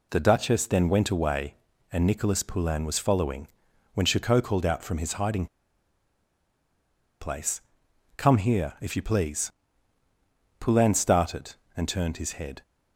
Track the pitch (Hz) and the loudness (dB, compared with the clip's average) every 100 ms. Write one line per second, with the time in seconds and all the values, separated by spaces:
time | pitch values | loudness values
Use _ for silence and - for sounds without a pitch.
0 | _ 87 90 110 - 117 - 95 87 101 | _ 2 4 4 4 0 2 2 4 2
1 | 104 90 78 71 71 _ _ _ _ 87 | 2 0 0 -2 -6 _ _ _ _ 0
2 | 87 107 104 95 - 95 82 78 78 - | 0 2 0 -2 -2 -4 -2 -2 -4 -4
3 | - 98 76 67 76 _ _ _ _ - | 0 0 0 -6 -14 _ _ _ _ -2
4 | 90 98 - 123 120 95 85 82 - 80 | 0 0 2 2 2 -2 0 -2 -4 -6
5 | 78 - 104 104 85 _ _ _ _ _ | -6 -4 -4 -2 -6 _ _ _ _ _
6 | _ _ _ _ _ _ _ _ _ _ | _ _ _ _ _ _ _ _ _ _
7 | _ _ - 71 - - _ _ _ _ | _ _ -10 -6 -6 -8 _ _ _ _
8 | _ - 139 123 98 110 73 - 107 98 | _ 0 4 4 4 0 -2 -6 -6 -6
9 | - 110 78 76 - _ _ _ _ _ | -2 -2 0 -4 -8 _ _ _ _ _
10 | _ _ _ _ _ _ - 113 113 98 | _ _ _ _ _ _ 2 4 4 4
11 | - 90 85 73 - - _ - 82 95 | 2 2 2 -6 -14 -20 _ -8 -6 -2
12 | 85 80 78 - 76 67 _ _ _ | -4 -4 -10 -10 -12 -12 _ _ _